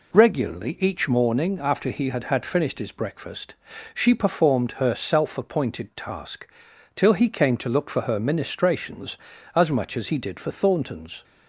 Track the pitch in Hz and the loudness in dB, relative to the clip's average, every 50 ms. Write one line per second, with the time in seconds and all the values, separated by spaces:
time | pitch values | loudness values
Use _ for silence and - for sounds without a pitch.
0 | _ _ - 190 226 226 160 139 107 82 80 90 98 123 - - 185 190 185 - | _ _ 6 8 8 8 4 0 -2 -2 -4 -6 -6 -6 -4 0 0 -2 0 -2
1 | - - 123 123 123 117 117 127 160 190 196 175 147 143 139 - - 135 110 - | -2 0 2 2 2 2 2 0 0 -2 -4 -2 -2 -2 -2 -2 -2 -6 -4 -2
2 | 139 131 127 123 - - 139 127 - - - 175 165 - - - 107 95 - - | -4 -2 -2 -4 -2 0 -2 -2 -2 0 0 0 0 0 -4 -6 -10 -10 -6 -6
3 | 113 98 - - - 87 92 - - - - _ _ - - - - - - - | -6 -6 -6 -10 -14 -12 -12 -12 -14 -16 -20 _ _ -20 -18 -18 -18 -14 -8 0
4 | - 240 240 - - 185 - - 170 147 135 123 123 120 - - 135 123 110 - | 2 2 4 4 2 -2 2 4 4 4 4 4 2 -2 -2 0 0 0 0 -2
5 | - - - 156 156 - - - 113 _ - 156 139 117 - - 110 - _ - | -2 0 2 2 2 0 -4 -8 -8 _ -2 -2 -2 -2 -4 -6 -10 -10 _ -14
6 | - - 101 80 - - - - - _ _ - - - - - - _ _ - | -10 -10 -10 -10 -10 -12 -16 -18 -18 _ _ -20 -20 -20 -20 -20 -20 _ _ 4
7 | 185 214 208 170 240 226 - - 151 135 120 - - 127 117 147 143 - - 131 | 4 4 6 4 2 0 4 2 4 4 4 0 -2 0 0 0 -2 0 -4 -2
8 | - - 113 101 107 131 160 165 - - - - - 180 160 - - - - - | 0 0 -2 0 0 0 0 -2 -2 -4 -2 0 2 2 2 0 -4 -10 -12 -12
9 | 135 - - _ - - - - - - - 165 175 151 151 117 95 - - 120 | -10 -12 -12 _ -18 -20 -20 -20 -20 -2 2 2 4 4 2 -2 -2 -4 -6 -6
10 | 107 - 160 135 - 101 90 - - - - - - 196 185 165 135 - - 80 | -4 -2 -4 -4 -4 -6 -10 -8 -10 -10 -4 0 2 2 2 2 -2 -6 -8 -12
11 | 80 82 - - _ _ _ _ _ | -12 -14 -16 -18 _ _ _ _ _